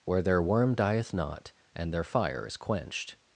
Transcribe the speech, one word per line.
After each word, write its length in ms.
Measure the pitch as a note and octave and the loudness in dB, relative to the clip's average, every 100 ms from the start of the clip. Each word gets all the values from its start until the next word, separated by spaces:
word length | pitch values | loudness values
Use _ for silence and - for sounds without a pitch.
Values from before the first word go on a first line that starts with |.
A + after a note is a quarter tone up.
Where 160 | - F#2 | 2 2
their 200 | F#2 F2+ | 4 4
worm 340 | E2+ A2 B2+ | 4 4 4
dieth 380 | A#2 G2+ A2 A#2 | 2 2 0 0
not, 380 | F#2+ D2+ D#2 - _ _ | -2 -4 -6 -14 _ _
and 180 | - E2+ | -6 -2
their 100 | E2 | -2
fire 440 | E2 B2+ E2+ B1+ G#1+ | 0 0 0 -4 -8
is 100 | - | -10
quenched." 580 | - G2+ C2 C2 - - _ | -4 -4 -4 -10 -10 -16 _